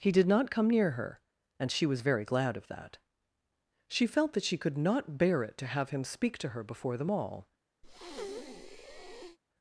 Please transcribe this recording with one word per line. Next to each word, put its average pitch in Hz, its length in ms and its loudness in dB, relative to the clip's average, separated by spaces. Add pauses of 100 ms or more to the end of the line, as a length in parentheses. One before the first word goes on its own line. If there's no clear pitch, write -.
He 202 100 4
did 180 160 8
not 220 220 4
come 220 180 2
near 220 240 4
her, 120 300 -6 (380)
and 127 120 -2
she - 140 2
was 135 160 0
very 117 240 2
glad 127 320 0
of 104 80 -12
that. - 320 -14 (880)
She - 200 2
felt 302 260 2
that 196 100 0
she - 140 -2
could 147 180 -2
not 156 440 0
bear 175 240 4
it 107 160 -8
to 131 80 -6
have 131 240 -2
him 135 120 -2
speak - 360 -2
to 147 100 -6
her 117 140 -8
before 120 340 -4
them 151 140 -2
all. 101 400 -4 (2000)